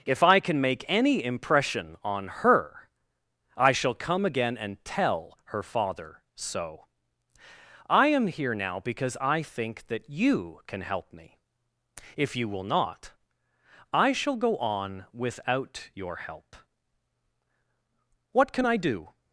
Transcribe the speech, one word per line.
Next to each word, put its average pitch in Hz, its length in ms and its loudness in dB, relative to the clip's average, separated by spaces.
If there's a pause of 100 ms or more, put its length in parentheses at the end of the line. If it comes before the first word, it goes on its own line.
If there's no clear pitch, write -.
If 131 180 2
I 185 160 8
can 156 200 0
make 131 280 0
any 226 360 2
impression 123 800 0
on 98 240 -4
her 127 540 0 (800)
I 131 120 6
shall 123 220 0
come 185 300 -2
again 123 320 0
and 104 300 -8
tell 104 600 -2
her 104 160 -6
father 92 600 -6 (120)
so. 80 520 -8 (1040)
I 233 180 6
am 269 200 4
here 135 260 -2
now 95 260 -2
because 123 400 -4
I 147 220 0
think 113 460 -8
that 113 200 -6
you 143 580 0
can 101 140 -10
help 95 320 -6
me. 82 260 -20 (800)
If 139 220 -2
you 117 100 -2
will 98 160 -6
not, 113 480 -2 (800)
I 220 220 4
shall - 240 -2
go 208 180 0
on 98 560 -4
without 123 840 -4
your 87 220 -8
help." - 400 -14 (1800)
"What 262 220 4
can 254 120 2
I 233 120 2
do?" 120 320 -2 (240)